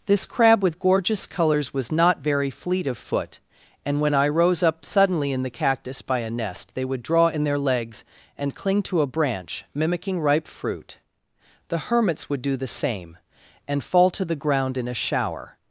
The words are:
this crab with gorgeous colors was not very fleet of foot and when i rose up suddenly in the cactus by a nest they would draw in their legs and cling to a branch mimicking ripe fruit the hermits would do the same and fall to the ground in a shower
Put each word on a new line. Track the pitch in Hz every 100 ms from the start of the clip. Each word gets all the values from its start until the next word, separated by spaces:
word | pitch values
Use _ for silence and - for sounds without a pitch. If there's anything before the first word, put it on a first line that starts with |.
| -
this | 202
crab | - - 226 220
with | 190 160
gorgeous | 185 190 185 220 -
colors | - 160 151 143
was | 139 120
not | 156 170 165
very | 147 143 139
fleet | - 175 185 143
of | 120
foot | - 110 85 - _ _ _ _
and | 143 143
when | 151
i | 143 147
rose | 156 170 175
up | 170 -
suddenly | - 202 190 175 143
in | 131
the | 131
cactus | - 143 135 - 135
by | - 127
a | 113
nest | 117 104 90 -
they | -
would | 131 131
draw | 117 165 165
in | 151
their | 151 143
legs | 139 127 117 113 - - _
and | - 143
cling | - 196 202
to | - 175
a | 139
branch | 160 143 98 87 - -
mimicking | 147 160 175 - 185
ripe | 147 151 -
fruit | - 120 87 - - _ _ _ _ _ _ _
the | 165 -
hermits | 240 208 151 -
would | 143
do | 135 131
the | 131
same | - 139 104 82 85 _ _ _ _ -
and | 143
fall | - 180 185
to | -
the | 175
ground | 156 151 139 131
in | 127 120
a |
shower | 123 - 139 104 78 64 _ _